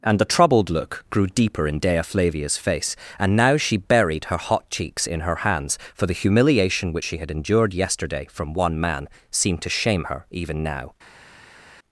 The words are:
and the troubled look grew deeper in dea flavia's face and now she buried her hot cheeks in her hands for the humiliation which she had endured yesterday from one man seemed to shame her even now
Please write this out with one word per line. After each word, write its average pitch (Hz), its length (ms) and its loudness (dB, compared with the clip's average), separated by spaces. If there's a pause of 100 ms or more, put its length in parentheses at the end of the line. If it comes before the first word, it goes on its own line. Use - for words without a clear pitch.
and 107 160 4
the 107 60 4
troubled 135 440 4
look - 400 -4
grew 98 180 2
deeper 92 400 0
in 76 120 -2
dea 87 220 2
flavia's 80 560 -2
face - 380 -4 (240)
and 98 160 2
now 127 220 4
she 117 200 0
buried 95 480 2
her 90 120 -4
hot - 320 -4
cheeks - 360 -6
in 82 160 -4
her 82 160 -2
hands 78 400 -2 (160)
for - 120 0
the 90 160 -4
humiliation 101 720 2
which 80 120 -4
she - 140 -8
had 80 120 -8
endured 98 440 0
yesterday 80 580 -4
from 78 220 -6
one 85 260 0
man 78 300 -4 (200)
seemed 87 320 -2
to 90 80 -8
shame 95 360 -2
her 67 240 -8
even 78 340 -6
now 69 300 -6 (1000)